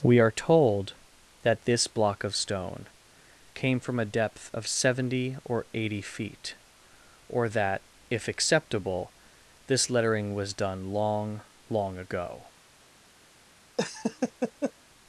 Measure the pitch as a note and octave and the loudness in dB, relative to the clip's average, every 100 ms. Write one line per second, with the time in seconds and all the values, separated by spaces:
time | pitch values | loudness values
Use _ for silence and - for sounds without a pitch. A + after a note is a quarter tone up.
0 | B2 A#2+ A2+ - - E3 C3 G2+ F#2+ - | 8 8 6 2 4 6 6 2 -4 -12
1 | - - - - A#2+ A2 - A#2+ - A#2 | -20 -20 -20 -2 0 2 2 2 0 2
2 | G#2 G2 G#2 - - G2 F#2 - - - | 0 0 -4 -4 -4 -4 -6 -10 -16 -20
3 | - - - - - - C3 B2+ - B2 | -20 -20 -20 -20 -20 -4 0 0 -2 -2
4 | A2 A#2 G#2+ - - A#2 G#2+ - C3+ B2+ | -2 0 -2 -4 -10 -8 -4 0 0 0
5 | B2+ B2+ B2+ C3 - A#2 - A#2 A2 G#2 | -2 -2 -4 -8 -4 -4 -4 -4 -4 -4
6 | - - G#2 - - - - - - - | -8 -8 -10 -10 -16 -16 -20 -20 -20 -20
7 | - - - B2 A#2 A2 G2 G2 - - | -20 -20 -6 -2 0 0 0 -2 -8 -20
8 | - A#2 - - - D#3+ - A2 F#2+ F2+ | -6 -4 -4 -2 2 2 2 -4 -2 -4
9 | - - - - - - - C3 - B2 | -6 -14 -20 -20 -20 -20 -2 0 2 2
10 | A2+ A2 G#2 G2+ G2 - G2+ F#2+ F#2+ G#2 | 2 2 0 -2 -4 -4 -4 -4 -4 -2
11 | G#2+ G#2+ G#2+ G#2+ - - - A2 G2 F#2 | 0 0 -4 -8 -14 -20 -4 -2 -2 -6
12 | F#2 F#2+ E2+ A#1 - - - - - - | -6 -6 -6 -10 -18 -20 -20 -20 -20 -20
13 | - - - - - - - - G3 - | -20 -20 -20 -20 -20 -20 -8 -6 -6 -6
14 | A3 - B3+ - A#3 - C#4+ - - - | -8 -4 -6 -4 -8 -4 -8 -8 -20 -20